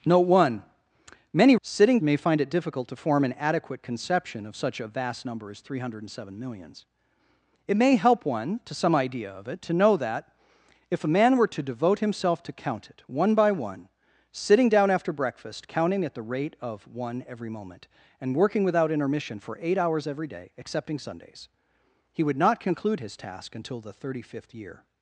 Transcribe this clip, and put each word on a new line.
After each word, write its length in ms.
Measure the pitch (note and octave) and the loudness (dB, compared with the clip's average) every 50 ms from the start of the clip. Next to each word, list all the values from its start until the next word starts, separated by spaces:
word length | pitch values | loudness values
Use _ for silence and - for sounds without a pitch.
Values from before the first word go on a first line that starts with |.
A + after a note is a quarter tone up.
| _ | _
Note 160 | D#3 E3+ F3+ | 6 6 6
one. 420 | F3+ F3+ F3+ F#3+ E3+ C3 A2+ G2+ - _ _ _ _ _ _ _ _ - - _ _ _ | 6 6 6 6 6 4 2 -4 -10 _ _ _ _ _ _ _ _ -20 -20 _ _ _
Many 240 | - D#3 A3 C4+ C4 G#3+ | 2 6 8 8 6 6
sitting 380 | _ - - - G#3 A#3 B3+ A3+ | _ -6 4 4 6 6 6 2
may 160 | D#3+ D3 D3 | 2 2 0
find 240 | C#3 - F3 D#3 D3+ | 2 2 0 2 2
it 100 | C#3 C3+ | 0 0
difficult 380 | D#3 F3 D#3+ E3 - C3+ B2 - | -2 -4 -4 -4 -6 -6 -8 -8
to 80 | C3 | -12
form 260 | - - D#3+ C#3+ C#3+ | -6 0 2 2 2
an 120 | C#3 B2 B2+ | 2 0 -2
adequate 480 | - D3 D3+ D#3+ D#3+ - - C3 B2 | -2 -2 -2 -2 -2 -4 -6 -14 -12
conception 640 | - - A#2+ A2+ - - F3+ F3+ - - - A2+ G2+ | -8 -10 -8 -8 -2 -2 -2 -2 -2 -4 -12 -12 -12
of 100 | G#2+ - | -12 -10
such 240 | - - C3 - - | -6 -6 -6 -6 -6
a 80 | A#2+ A2 | -12 -8
vast 380 | A2 C3 B2+ B2 A#2+ - - | -6 -6 -6 -6 -8 -8 -10
number 240 | B2+ A#2 A2 G#2+ G2+ | -10 -10 -8 -10 -12
as 100 | G#2 - | -16 -16
three 200 | _ - C#3 B2+ | _ -10 -8 -8
hundred 300 | B2 B2 A2 G#2+ A2 G2+ | -8 -8 -10 -12 -14 -14
seven 300 | - - G#2+ G2 F#2+ G#2 | -14 -14 -14 -14 -14 -12
millions. 460 | B2+ C3 A#2 F#2+ E2+ D2 - - _ _ _ _ _ _ _ _ _ _ _ _ _ _ _ _ _ - | -12 -12 -12 -14 -16 -20 -20 -20 _ _ _ _ _ _ _ _ _ _ _ _ _ _ _ _ _ -2
It 80 | G3+ | 2
may 200 | G#3 B3 C4+ C4+ | 4 4 4 4
help 280 | G3+ E3+ B3 A#3+ A#3 - | 6 6 4 4 4 0
one 380 | D3 B2 G#2+ A2+ D3+ G#3 B3 _ | -4 -4 -4 -4 -4 -6 -8 _
to 100 | - D3 | -12 -6
some 220 | - - E3+ E3 | 0 2 2 4
idea 340 | C#3+ C3 B2+ B2+ B2 G#2+ G2 | 2 2 -2 -4 -8 -8 -10
of 160 | F#2+ F#2+ G2+ | -12 -12 -10
it 140 | A#2+ D3+ F3+ | -12 -12 -10
to 120 | - - E3+ | -6 -2 2
know 240 | F3 G3 A3 G#3 E3 | 4 4 4 4 2
that, 340 | B2+ A2 A2+ C#3+ - _ _ _ _ _ _ _ _ _ _ _ _ _ | 0 -4 -6 -6 -10 _ _ _ _ _ _ _ _ _ _ _ _ _
if 140 | F3+ - - | -6 -4 0
a 100 | D#3 D#3+ | 0 4
man 220 | G3 A3 B3 C4 | 4 6 4 6
were 100 | B3 A3+ - | 4 2 0
to 140 | - - | 0 -8
devote 360 | C#3+ C3 B2 A2+ D#3 F3+ G3+ G3+ | -8 -8 -4 0 2 2 2 2
himself 440 | A3+ G#3+ F#3+ - - F3+ E3+ - _ | 0 -4 -2 -2 -2 -2 -2 -2 _
to 80 | - | -16
count 360 | - - - D3+ A#2 G2+ - - | -16 -8 -6 -6 -6 -6 -10 -18
it, 140 | - _ _ - | -20 _ _ -10
one 260 | B2 C#3 F3+ G#3+ A3 | -2 0 2 2 4
by 180 | A3 G#3 G#3 | 4 4 2
one, 380 | G3+ E3 A#2+ G2+ F#2+ F2 F2 _ _ _ _ _ _ _ _ _ | 2 -2 -4 -8 -8 -12 -16 _ _ _ _ _ _ _ _ _
sitting 380 | - - - - G#3 A3+ C4 A3+ | -16 -12 4 6 6 6 8 6
down 200 | G#3+ G#3 G3+ G3 | 6 6 6 4
after 220 | F#3+ F3+ - - | 2 0 0 -4
breakfast 560 | D#3+ C#3+ C#3 A#2+ - - - A2 G#2+ - - - | -4 -2 -4 -4 -4 -8 -16 -14 -14 -14 -18 -6
counting 340 | - D#3+ E3 F3 G3 G3+ F3 | -2 0 0 2 2 0 -2
at 80 | C#3 _ | -4 _
the 80 | C3 | -10
rate 340 | A2 A2 B2+ C3 C#3+ D#3+ - _ | -8 -6 -6 -6 -6 -6 -8 _
of 260 | B2+ A#2+ A2 G2+ _ A#2+ | -10 -10 -10 -10 _ -16
one 380 | A#2 A#2 B2 A#2 A#2+ B2 C3 | -10 -10 -8 -8 -8 -10 -10
every 240 | - B2 A2+ A#2 A2+ | -12 -12 -12 -10 -10
moment, 380 | A2 A2 G2 F#2 F2+ - - _ _ _ _ _ _ _ | -10 -10 -12 -16 -18 -20 -20 _ _ _ _ _ _ _
and 160 | C3+ B2+ B2+ | -6 -4 2
working 260 | D3 F#3+ G#3 - G#3+ | 2 2 2 2 0
without 300 | G3 F#3 E3 E3+ D#3+ D#3 | 0 2 2 2 2 2
intermission 480 | D#3 D3+ D3 C3+ C#3+ D3 - - A#2 G#2 | 2 0 0 0 -2 -2 -4 -8 -12 -12
for 180 | - - A2 - | -10 -12 -12 -8
eight 180 | E3 E3 F#3+ F#3+ | -6 -4 -2 -2
hours 280 | F3 E3+ D#3+ D#3 C#3+ | -2 -2 -2 -4 -4
every 220 | D3+ C#3 C#3+ D#3+ C#3+ | -6 -8 -8 -10 -10
day, 240 | G#2+ F2 F2+ - _ | -10 -14 -16 -16 _
excepting 440 | - - - - D#3 - - D#3 C3+ | -18 -14 -8 -8 -8 -6 -6 -8 -8
Sundays, 480 | - - F2+ E2+ - - _ - - _ _ _ _ _ _ _ _ _ _ _ _ _ | -8 -12 -14 -14 -18 -20 _ -20 -20 _ _ _ _ _ _ _ _ _ _ _ _ _
he 100 | _ - | _ -2
would 160 | D#3+ D3 C#3 C3 | 0 0 2 4
not 220 | E3+ G#3 A#3 - | 4 2 2 2
conclude 400 | - F#3+ E3 - - G#3 A3 F3+ | -2 -4 -4 0 0 -2 -2 -2
his 160 | A#2 G2+ - | -6 -12 -12
task 400 | - - G2+ F#2 F#2+ - - - | -12 -14 -12 -12 -14 -16 -14 -14
until 240 | A2+ G#2 - C3 A#2 | -14 -10 -10 -12 -10
the 120 | G#2+ G#2+ | -12 -14
thirty 300 | F#2+ _ - C3+ C3 B2+ | -16 _ -10 -10 -10 -10
fifth 320 | G#2+ _ - A2 - _ - | -12 _ -14 -14 -14 _ -16
year. 300 | A2+ G#2 F2 D#2+ - _ _ _ _ | -16 -14 -14 -16 -20 _ _ _ _